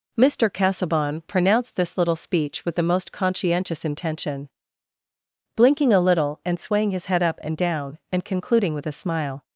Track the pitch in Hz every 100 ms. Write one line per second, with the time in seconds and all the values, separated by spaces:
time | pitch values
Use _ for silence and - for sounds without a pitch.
0 | _ - 269 - 214 - 190 196 165 160
1 | 147 156 - 185 180 226 240 - 175 -
2 | 170 165 - 170 147 - - 165 170 180
3 | - - 185 185 175 175 185 160 151 147
4 | 165 151 156 139 143 _ _ _ _ _
5 | _ _ _ _ _ - 247 285 277 196
6 | 180 170 147 151 180 175 - 208 214 185
7 | - 180 170 156 - 160 175 160 139 156
8 | _ 180 - 185 - 233 180 151 151 -
9 | 175 165 147 135 _